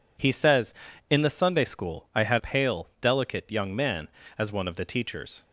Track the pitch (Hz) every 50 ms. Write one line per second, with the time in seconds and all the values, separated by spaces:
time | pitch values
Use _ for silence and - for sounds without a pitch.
0 | _ _ _ - - 135 127 - - 156 143 127 113 - - - - - - -
1 | _ _ 147 147 151 147 - - 180 180 180 160 123 - - - 101 87 80 80
2 | - _ _ 110 110 104 120 113 - - - 135 135 131 104 85 85 - _ _
3 | - 120 131 135 127 - - 92 - - 107 107 98 95 95 113 147 135 98 80
4 | 78 - _ - - - - - 110 101 101 101 92 90 87 - 92 - - 127
5 | 117 - - 80 65 - - - _ _